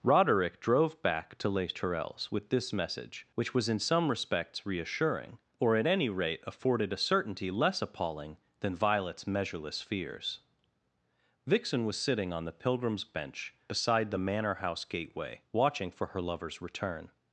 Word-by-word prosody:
Roderick - - +6
drove 160 +7 +4
back 80 +2 0
to 105 - 0
Les 95 -2 0
Tourelles 90 -1 -3
with 105 -1 -4
this 125 0 +1
message, - - -4
which 115 - -1
was 125 -4 +3
in 110 -3 +1
some 165 0 +4
respects 85 - -1
reassuring, 90 -5 -1 0.2
or 115 -2 +5
at 110 - +4
any 175 -8 +4
rate 95 -5 -1
afforded 120 -6 0
a - - -1
certainty 100 - +2
less 180 - +3
appalling 75 -2 -5 0.2
than 95 -3 -2
Violet's 105 -4 +1
measureless 95 -6 -2
fears. - - -4 1.1
Vixen 115 - +3
was 105 - -1
sitting 105 -10 +1
on 80 0 -4
the 80 - -6
pilgrim's 125 -5 0
bench - - -7
beside 115 -2 +3
the 95 - 0
manor 100 +2 0
house 90 -3 -3
gateway, - - -6
watching - - +2
for - - -5
her 95 - -4
lover's 85 -1 -5
return. - - -6
100 Hz, 155 wpm, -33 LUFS, 90-120 Hz, 1.1 s, Roderick